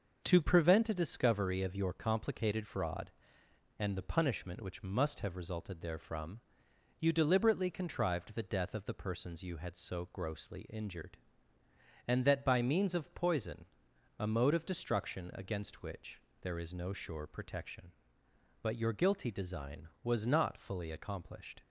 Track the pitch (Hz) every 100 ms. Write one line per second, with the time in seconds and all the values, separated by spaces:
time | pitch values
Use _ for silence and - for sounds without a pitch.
0 | _ _ - 180 - 175 156 202 226 180
1 | 165 - 123 104 95 92 92 98 95 -
2 | 113 110 - - 110 107 104 98 82 85
3 | - - - - _ _ _ - 104 95
4 | - - 156 113 - 113 98 - 92 101
5 | 147 - 98 90 85 87 - 85 85 80
6 | - 80 78 110 _ _ _ _ _ _
7 | 160 160 151 185 226 170 185 - 180 -
8 | 101 87 - - 107 98 90 110 - -
9 | 95 87 87 82 90 80 87 - - 90
10 | 90 - 82 80 - 90 - 110 104 87
11 | - - _ _ _ _ _ _ - -
12 | - 127 127 139 131 123 120 160 202 175
13 | - - 175 156 92 - - _ _ _
14 | _ - 107 113 127 165 - 175 - 104
15 | - - 90 - 95 104 101 - 82 -
16 | - - _ _ 92 85 82 90 90 101
17 | - 78 76 - - 90 - - 90 _
18 | _ _ _ _ _ _ 113 113 113 107
19 | 185 202 123 98 92 90 69 78 80 _
20 | 120 117 110 151 143 - - 95 82 80
21 | - 98 - 90 - - _